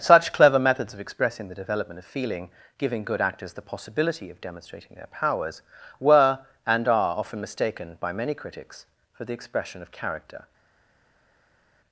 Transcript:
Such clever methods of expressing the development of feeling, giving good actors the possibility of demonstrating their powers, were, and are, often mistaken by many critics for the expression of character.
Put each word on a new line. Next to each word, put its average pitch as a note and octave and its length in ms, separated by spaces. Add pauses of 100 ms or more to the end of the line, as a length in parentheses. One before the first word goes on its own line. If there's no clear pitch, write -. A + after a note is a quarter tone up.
Such - 320
clever C#3 240
methods C3 380
of G2+ 40
expressing A2 480
the F#2 60
development F#2 460
of F#2 60
feeling, G2+ 440 (300)
giving A#2 240
good G#2 180
actors F#2+ 320
the - 80
possibility A2 680
of E2+ 100
demonstrating F2 540
their - 160
powers, F#2+ 500 (380)
were, C3+ 400 (260)
and A#2 220
are, G2+ 280
often G#2+ 240
mistaken G2+ 600
by F2 120
many A#2 220
critics - 540 (260)
for A#2+ 120
the A#2+ 80
expression A2 460
of F2 120
character. - 560 (1400)